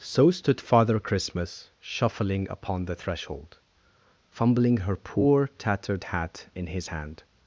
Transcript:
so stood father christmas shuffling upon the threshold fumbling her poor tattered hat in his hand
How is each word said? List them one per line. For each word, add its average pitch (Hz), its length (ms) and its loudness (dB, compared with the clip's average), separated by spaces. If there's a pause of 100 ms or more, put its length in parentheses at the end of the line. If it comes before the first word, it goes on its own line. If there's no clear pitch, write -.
so 147 280 4
stood - 280 0
father 117 400 4
christmas - 680 -4 (100)
shuffling 98 720 -2
upon 92 360 -6
the 87 100 -6
threshold - 640 -10 (720)
fumbling 120 460 4
her 98 180 0
poor 139 640 2
tattered 101 460 -2
hat - 520 -6
in 90 120 -6
his 85 200 -6
hand 78 380 -10 (220)